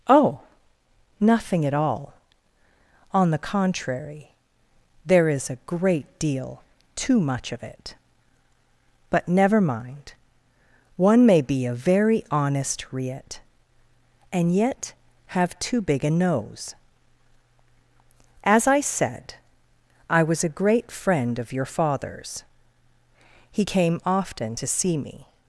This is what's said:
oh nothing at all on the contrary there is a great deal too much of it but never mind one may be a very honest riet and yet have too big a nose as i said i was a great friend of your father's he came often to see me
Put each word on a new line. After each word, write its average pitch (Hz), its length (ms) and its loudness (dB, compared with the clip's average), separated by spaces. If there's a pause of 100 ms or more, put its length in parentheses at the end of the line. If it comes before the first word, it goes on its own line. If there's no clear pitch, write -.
oh 247 340 6 (760)
nothing 208 460 2
at 135 80 0
all 143 460 -4 (920)
on 185 180 4
the 156 60 0
contrary 151 920 -4 (760)
there 165 240 4
is 139 200 -2
a 131 180 -8
great 170 500 -2
deal 131 460 -4 (320)
too 247 240 0
much 135 320 -4
of 117 100 -10
it - 320 -16 (1160)
but - 160 -2
never 196 340 2
mind 131 520 -6 (800)
one 214 280 6
may 202 160 8
be 131 280 -2
a 123 80 -4
very 202 560 2
honest 143 600 -2
riet 131 500 -8 (920)
and 175 220 0
yet 220 380 -2 (440)
have 180 220 0
too - 220 -2
big 143 220 -2
a 147 60 0
nose 156 640 -2 (1700)
as 214 220 4
i 277 160 4
said - 540 -6 (720)
i 165 140 4
was 156 200 -2
a 160 140 -6
great 214 320 0
friend 120 480 -2
of 120 160 -10
your 131 140 -4
father's - 760 -4 (1080)
he 208 140 0
came 175 440 0
often 180 480 -4
to 131 120 -8
see 175 300 -2
me 117 320 -10 (200)